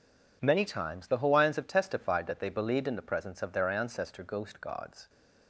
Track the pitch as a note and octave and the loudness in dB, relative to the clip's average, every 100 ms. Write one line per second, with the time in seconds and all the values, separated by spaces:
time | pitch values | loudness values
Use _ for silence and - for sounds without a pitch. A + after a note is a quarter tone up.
0 | _ _ _ _ C3 E3+ G3+ - D#2+ F2+ | _ _ _ _ 4 4 2 -2 -4 -6
1 | - B2 C#3+ D3 D3+ D3+ C#3 F#3+ F#3+ A#2 | -2 0 4 6 6 2 0 0 0 -4
2 | - F2 F2 - G2 G#2 A2 C3 C3+ G#2+ | 0 0 0 -4 -2 -2 0 0 0 -6
3 | - F2 G2 F2+ F#2 F#2+ F#2 G2+ A#2+ - | -4 -4 -4 -8 -4 0 0 0 -2 -4
4 | F2 - F#2 G#2 G#2+ - - - - - | -8 -8 -6 -6 -6 -10 -8 -8 -10 -16
5 | - _ _ _ | -20 _ _ _